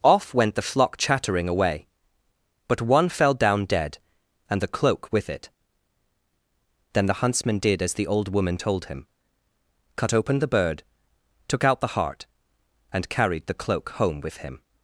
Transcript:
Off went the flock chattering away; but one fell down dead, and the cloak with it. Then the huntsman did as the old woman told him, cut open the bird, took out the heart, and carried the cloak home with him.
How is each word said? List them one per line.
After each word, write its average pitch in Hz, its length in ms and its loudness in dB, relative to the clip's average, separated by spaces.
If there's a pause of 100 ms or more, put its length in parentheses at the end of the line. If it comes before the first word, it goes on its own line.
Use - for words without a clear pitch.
Off 175 300 4
went 113 220 2
the 110 80 -4
flock - 340 0
chattering 92 500 -2
away; 87 400 0 (800)
but 123 140 0
one 135 260 4
fell 143 280 2
down 101 300 2
dead, 82 340 -4 (500)
and 101 100 0
the 95 80 -2
cloak - 440 0
with 107 180 -2
it. - 220 -12 (1400)
Then 101 120 2
the 98 160 -2
huntsman 120 380 0
did 98 240 0
as 90 100 -2
the 104 140 -4
old 104 200 0
woman 92 300 0
told 95 300 -4
him, 69 220 -12 (920)
cut 113 160 -2
open 135 260 2
the 127 160 0
bird, 85 280 0 (640)
took 143 180 0
out - 160 2
the 120 140 -4
heart, 78 300 -4 (680)
and 92 160 -4
carried 92 360 -2
the 92 80 -4
cloak - 360 -4
home 80 320 -2
with 78 160 -10
him. 65 240 -14 (220)